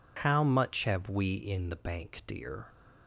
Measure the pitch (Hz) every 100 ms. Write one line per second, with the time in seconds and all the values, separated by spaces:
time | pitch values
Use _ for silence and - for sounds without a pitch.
0 | - - 147 147 151 131 123 - 113 95
1 | 95 98 95 95 101 95 90 87 - 85
2 | 82 - - 98 - 101 117 - - -